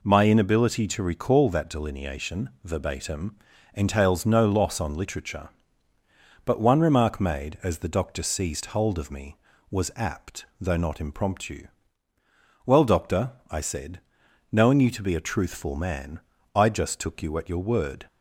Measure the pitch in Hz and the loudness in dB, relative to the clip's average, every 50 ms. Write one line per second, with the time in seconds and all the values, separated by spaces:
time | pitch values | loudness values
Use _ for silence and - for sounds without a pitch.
0 | _ 104 101 101 104 107 107 113 104 92 107 113 120 113 - - 110 92 - - | _ 6 6 6 6 6 6 4 4 4 2 2 2 2 0 -2 -4 -4 -4 -4
1 | 98 87 85 - - - 127 143 147 110 85 80 73 - - 76 76 76 69 67 | -4 -4 -4 -4 0 2 2 4 4 2 0 -2 -4 -4 -8 -8 -8 -8 -8 -8
2 | 69 69 67 69 - - 80 92 131 - - _ - 82 82 76 - 76 71 67 | -10 -10 -10 -10 -10 -8 -8 -8 -8 -8 -12 _ -10 -8 -8 -4 -4 -6 -6 -6
3 | - - 78 73 78 80 - _ _ _ _ _ _ _ _ 101 101 98 - 110 | -8 -10 -8 -8 -8 -10 -10 _ _ _ _ _ _ _ _ -2 -2 0 2 4
4 | 101 92 92 87 - 110 110 113 113 104 101 107 98 85 - - 80 76 73 80 | 4 4 4 2 2 2 4 4 4 4 4 2 2 0 -2 -6 -6 -4 -4 -6
5 | 98 - - - - - - 73 - - _ _ _ _ _ _ _ _ _ _ | -6 -6 -8 -10 -10 -10 -12 -12 -14 -16 _ _ _ _ _ _ _ _ _ _
6 | _ _ _ _ _ _ _ _ _ - 117 101 107 117 131 156 165 165 143 123 | _ _ _ _ _ _ _ _ _ -2 0 4 4 4 6 6 6 4 6 4
7 | 117 110 - - 98 87 76 69 69 78 - - - 92 82 - - 82 - 98 | 4 2 0 0 -2 0 0 -2 -6 -10 -12 -6 -4 -4 -4 -4 -6 -2 0 -2
8 | 87 - _ - - - - - 98 82 76 - - - - 104 107 110 92 82 | -2 -2 _ -8 -6 -6 -4 -4 -4 -4 -4 -8 -10 -6 -4 -2 0 0 -2 -4
9 | 69 - 69 69 69 71 - _ _ _ _ _ _ _ - 95 87 - - - | -6 -8 -12 -12 -12 -16 -18 _ _ _ _ _ _ _ -4 -4 -4 -4 -6 -6
10 | 113 85 - - _ - - - - _ _ _ - 92 87 85 85 80 73 - | -6 -6 -6 -10 _ -20 -20 -20 -20 _ _ _ -2 -2 0 0 0 -2 -4 -6
11 | 80 73 - - 104 98 95 - - - - - - - _ _ _ _ _ _ | -8 -10 -6 -4 -4 -4 -4 -6 -10 -14 -14 -16 -16 -20 _ _ _ _ _ _
12 | _ _ _ _ _ _ _ _ _ _ _ _ _ 120 127 156 156 117 95 82 | _ _ _ _ _ _ _ _ _ _ _ _ _ 4 6 6 8 6 4 4
13 | - - 92 90 123 127 - _ _ _ - 78 76 - - 71 69 76 90 - | 4 0 0 0 0 -2 -8 _ _ _ -8 -6 -6 -6 -8 -8 -10 -10 -16 -16
14 | _ _ _ _ _ _ _ _ _ _ - 110 110 120 143 143 131 120 - - | _ _ _ _ _ _ _ _ _ _ 2 4 6 6 6 4 4 2 0 -2
15 | 98 98 85 80 - - - 110 95 87 - - - 76 69 71 85 92 78 67 | -4 -2 -2 -2 -4 -4 -2 -2 -2 -2 -4 -8 -8 -8 -6 -4 -4 -6 -6 -8
16 | 67 71 78 - _ _ _ _ _ _ _ 101 104 113 107 - 78 - - _ | -10 -14 -16 -16 _ _ _ _ _ _ _ 2 2 4 2 -2 -4 -4 -4 _
17 | - 80 - - - 78 76 82 - - 87 87 92 104 120 107 78 69 65 - | -8 -8 -8 -6 -8 -6 -6 -6 -6 -4 -6 -4 -2 -2 -2 -2 -2 -4 -8 -12
18 | - _ _ _ | -18 _ _ _